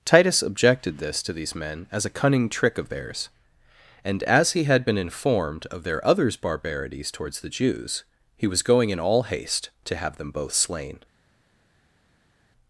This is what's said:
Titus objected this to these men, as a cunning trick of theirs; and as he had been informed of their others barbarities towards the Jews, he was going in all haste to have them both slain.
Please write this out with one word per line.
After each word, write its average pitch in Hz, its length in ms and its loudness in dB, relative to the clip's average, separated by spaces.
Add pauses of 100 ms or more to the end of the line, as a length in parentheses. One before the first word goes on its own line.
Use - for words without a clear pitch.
Titus 175 360 6
objected 101 560 2
this 76 260 -6
to 92 100 -8
these 80 220 -8
men, 78 360 -10
as 101 140 -4
a - 40 -4
cunning 135 400 2
trick - 280 0
of 78 120 -6
theirs; 67 400 -10 (760)
and 98 200 -2
as 143 300 4
he 170 100 0
had 135 220 4
been 110 140 2
informed 85 720 -2
of 87 160 -10
their 82 220 -2
others 143 300 4
barbarities 71 760 -6
towards 73 280 -10
the - 100 -10
Jews, - 540 -2 (320)
he 110 120 -2
was 90 140 0
going 120 280 4
in 90 100 -2
all 104 240 2
haste - 460 -6 (140)
to 90 120 -6
have 80 200 -6
them 73 160 -10
both 71 220 -6
slain. 73 460 -4 (1700)